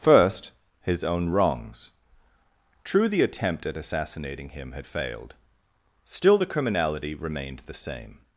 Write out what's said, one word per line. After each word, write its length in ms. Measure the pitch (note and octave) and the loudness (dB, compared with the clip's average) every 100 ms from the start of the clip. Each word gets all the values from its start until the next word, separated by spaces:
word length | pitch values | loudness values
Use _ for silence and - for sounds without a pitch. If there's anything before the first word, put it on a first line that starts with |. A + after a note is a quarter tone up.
First, 500 | - C#3 F#2 - - _ _ _ | 8 8 8 2 -8 _ _ _
his 220 | - F2 | -4 -2
own 260 | E2 F2 E2+ | 0 0 0
wrongs. 600 | F#2+ F2+ B1+ A1+ - - _ _ _ _ _ _ _ _ _ | 2 2 0 -8 -14 -14 _ _ _ _ _ _ _ _ _
True 240 | - G3 A3 | 0 2 4
the 140 | G3+ | 2
attempt 460 | B2+ - F#2+ E2 D#2+ | 0 0 -4 -2 -6
at 100 | D#2 | -6
assassinating 720 | D2+ D#2+ D2+ - C#2 C#2 C#2 | -4 -4 -4 -8 -8 -10 -12
him 220 | C#2 C2 | -12 -12
had 160 | B1+ - | -12 -10
failed; 500 | E2 C2 A1+ A#1 - _ _ _ _ _ _ - | -8 -6 -8 -14 -20 _ _ _ _ _ _ -12
still 320 | - F#3 G#3 | 2 4 6
the 100 | G3 | 2
criminality 720 | D#3 B2+ F#2+ D#2 D2+ D2+ D2 | -2 0 0 0 -2 -6 -6
remained 480 | D#2 D2 C#2 C2 - | -6 -6 -8 -12 -12
the 80 | |
same. 460 | - - C2 G#1+ A1 _ | -8 -8 -10 -12 -20 _